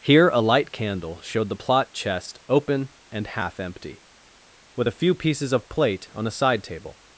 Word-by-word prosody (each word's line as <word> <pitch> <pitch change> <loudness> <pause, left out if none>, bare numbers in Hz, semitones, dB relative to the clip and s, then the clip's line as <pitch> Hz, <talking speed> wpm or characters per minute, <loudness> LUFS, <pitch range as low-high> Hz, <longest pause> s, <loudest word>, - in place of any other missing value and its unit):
Here 160 +5 +9
a 120 - +3
light 115 +5 +4
candle 95 -9 -6
showed 110 +3 -2
the - - -4
plot 130 +1 +1
chest - - -4
open 140 -2 +2 0.2
and 105 -2 -6
half 100 - -5
empty, 90 -2 -10 0.7
with 120 -1 +1
a - - +3
few 175 +7 +2
pieces 150 -5 -1
of 125 -5 +1
plate 95 - 0
on 110 - -5
a 115 - -2
side 125 -3 +2
table. - - -13
120 Hz, 185 wpm, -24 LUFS, 105-140 Hz, 0.7 s, Here